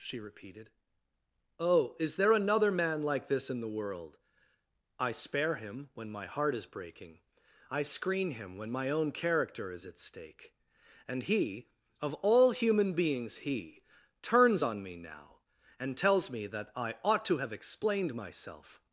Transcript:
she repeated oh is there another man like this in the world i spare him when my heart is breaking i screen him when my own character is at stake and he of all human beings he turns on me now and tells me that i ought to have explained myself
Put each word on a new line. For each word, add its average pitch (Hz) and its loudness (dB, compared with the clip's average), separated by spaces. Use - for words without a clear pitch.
she - -10
repeated 104 -16
oh 165 4
is 160 0
there 202 6
another 208 4
man 165 0
like 143 -2
this 135 0
in 123 -4
the 110 -6
world 92 -6
i 123 0
spare 147 -2
him 113 -12
when 110 -10
my 104 -8
heart 143 0
is 107 -6
breaking 87 -14
i 143 -2
screen 190 -2
him 101 -10
when 107 -8
my 131 -2
own 156 0
character 127 -2
is 87 -12
at 90 -14
stake - -14
and 127 -6
he 123 0
of 147 -2
all 240 8
human 208 4
beings 143 0
he 104 -6
turns 226 6
on 110 0
me 90 -10
now 78 -16
and 131 -6
tells 196 4
me 110 -6
that 104 -8
i 117 -4
ought - 2
to 165 2
have 123 -6
explained 185 -2
myself 87 -12